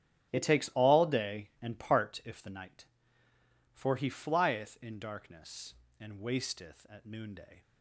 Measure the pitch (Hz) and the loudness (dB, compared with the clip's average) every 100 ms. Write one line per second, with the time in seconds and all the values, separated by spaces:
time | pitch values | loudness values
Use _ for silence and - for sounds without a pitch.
0 | _ _ _ 127 - 151 - - 131 151 | _ _ _ -2 4 2 2 4 8 8
1 | 170 127 104 107 101 _ 117 107 - 131 | 6 2 0 -6 -10 _ -10 -10 2 2
2 | 104 - 120 107 104 95 92 - - _ | 2 -8 -14 -14 -12 -12 -12 -16 -20 _
3 | _ _ _ _ _ _ _ - 135 123 | _ _ _ _ _ _ _ -4 -2 0
4 | 135 - - 165 175 110 104 - 117 107 | -2 -4 0 2 2 0 -6 -12 -12 -8
5 | 110 104 - 82 78 - - - _ _ | -8 -10 -12 -20 -16 -14 -14 -18 _ _
6 | 107 101 113 131 - - 85 - - 104 | -14 -8 -2 -2 -2 -10 -12 -18 -20 -18
7 | 107 110 110 92 - 90 _ _ | -12 -10 -10 -12 -16 -20 _ _